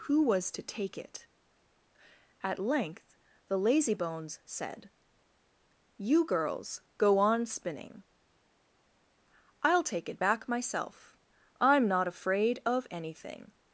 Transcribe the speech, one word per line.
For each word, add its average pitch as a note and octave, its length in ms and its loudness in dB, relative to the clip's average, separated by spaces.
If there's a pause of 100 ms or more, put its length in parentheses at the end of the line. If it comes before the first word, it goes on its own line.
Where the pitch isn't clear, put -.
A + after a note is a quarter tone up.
Who D4+ 180 4
was G3 300 2
to - 100 -10
take - 340 -8
it? - 300 -14 (1120)
At F#3+ 160 -4
length G#3 600 -4 (320)
the G3 100 0
lazybones F3+ 880 0
said: - 440 -10 (1040)
"You C#4+ 300 2
girls D#3+ 560 -4 (160)
go G3+ 220 6
on A3+ 260 2
spinning. - 560 -10 (1600)
I'll E4+ 180 4
take E3+ 260 -4
it D3 120 -10
back G#3+ 280 0
myself. - 680 -6 (420)
I'm C4 300 6
not F#3 180 2
afraid G#3 600 0
of B3 240 0
anything!" - 640 -12 (200)